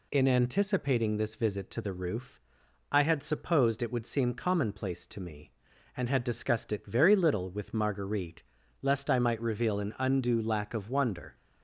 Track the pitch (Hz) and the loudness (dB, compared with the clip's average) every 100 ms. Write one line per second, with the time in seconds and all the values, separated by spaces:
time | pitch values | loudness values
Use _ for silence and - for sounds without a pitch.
0 | _ 139 135 127 123 - 202 - 143 123 | _ 2 4 4 2 0 0 0 0 2
1 | 110 107 107 - 110 98 95 - 101 90 | 2 0 -2 0 0 0 -4 -4 -4 -2
2 | 90 110 - - _ _ _ _ _ 143 | -2 -4 -6 -20 _ _ _ _ _ 2
3 | 147 156 - 139 - 165 120 110 117 120 | 2 0 0 -4 2 4 4 2 -2 -2
4 | - 143 123 120 180 180 113 - 101 87 | -2 0 0 0 0 0 0 -2 -4 -4
5 | - - 90 73 71 _ _ _ _ - | -8 -8 -8 -10 -18 _ _ _ _ -6
6 | 120 135 123 113 - 117 - 104 - 107 | 0 0 0 -2 0 -2 0 -6 -2 2
7 | 170 208 170 107 92 98 98 110 107 101 | 4 6 4 0 -2 -6 -6 -2 -2 -2
8 | 98 104 87 - _ _ _ _ 135 139 | -4 -4 -4 -10 _ _ _ _ -2 0
9 | - 127 120 113 117 104 117 101 101 - | 0 2 2 0 -2 0 0 0 -2 -2
10 | 131 135 120 117 110 107 104 113 98 135 | 0 2 2 0 0 -2 -2 -6 -4 -2
11 | 127 95 - _ _ _ | -2 -4 -10 _ _ _